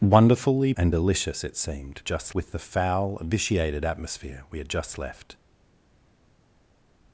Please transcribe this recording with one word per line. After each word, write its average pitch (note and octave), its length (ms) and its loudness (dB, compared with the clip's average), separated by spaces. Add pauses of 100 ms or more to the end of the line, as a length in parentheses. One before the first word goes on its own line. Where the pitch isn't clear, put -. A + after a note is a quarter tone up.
Wonderfully B2 760 6
and F2 160 4
delicious E2+ 540 0
it - 120 -10
seemed, C#2+ 500 -10
just - 280 -6
with F2+ 200 -4
the E2+ 60 -8
foul, F#2+ 640 -2
vitiated E2 640 0
atmosphere D2+ 680 -8
we D#2+ 80 -10
had C#2+ 100 -12
just - 280 -6
left! - 380 -12 (1800)